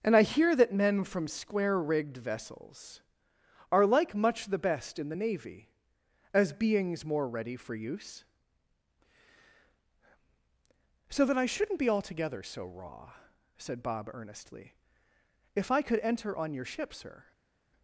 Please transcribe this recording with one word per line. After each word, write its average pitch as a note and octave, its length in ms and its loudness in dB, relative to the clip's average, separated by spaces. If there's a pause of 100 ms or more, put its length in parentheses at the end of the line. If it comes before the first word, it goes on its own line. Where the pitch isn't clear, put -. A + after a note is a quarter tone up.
And A3 120 6
I A3 80 10
hear E4 320 4
that A#3+ 180 6
men G3+ 300 2
from E3+ 240 -4
square G3+ 520 0
rigged D3+ 380 0
vessels - 840 -8 (720)
are G3 140 8
like B3 300 4
much A3 320 0
the G3 100 -2
best D#3+ 400 -2
in D3 120 -4
the D#3+ 60 -6
navy, E3+ 560 -6 (640)
as G3 180 6
beings G3 520 2
more D3+ 240 0
ready A#2 280 -4
for A#2 200 -8
use? A2+ 480 -8 (2750)
So C#4 160 4
that C4 120 2
I B3+ 80 2
shouldn't G4+ 340 -2
be B3 100 2
altogether D#3+ 520 -2
so - 220 -10
raw,' F2+ 500 -14 (440)
said B2 240 -8
Bob A2 320 -4
earnestly, G#2+ 600 -16 (800)
'if G3 160 -2
I C#4+ 100 4
could A#3 180 0
enter A3+ 360 -2
on D#3 180 -4
your C3 100 -6
ship, - 300 -8
sir. - 320 -18 (580)